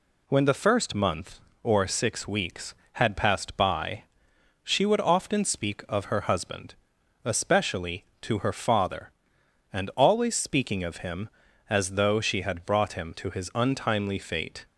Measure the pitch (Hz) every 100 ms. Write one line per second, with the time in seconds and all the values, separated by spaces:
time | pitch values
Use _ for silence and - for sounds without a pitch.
0 | _ _ _ 139 139 - 196 240 - 104
1 | 95 78 - - _ _ 120 104 92 -
2 | 120 - - 104 90 - - - _ -
3 | 113 98 107 95 - - 95 80 - 95
4 | _ _ _ _ _ _ - - 202 208
5 | - 180 - 208 - - 104 - - 104
6 | - 107 - 95 - 92 - - _ _
7 | _ _ 120 - - 185 - 98 87 87
8 | _ _ - 107 107 - - 110 90 -
9 | - _ _ _ _ _ _ 98 95 -
10 | 147 226 240 - - 143 120 98 87 -
11 | 92 87 110 _ _ _ _ 104 95 98
12 | 104 107 107 101 98 87 - 104 104 -
13 | 82 - 95 98 90 117 123 135 - 107
14 | 101 98 - 80 - - -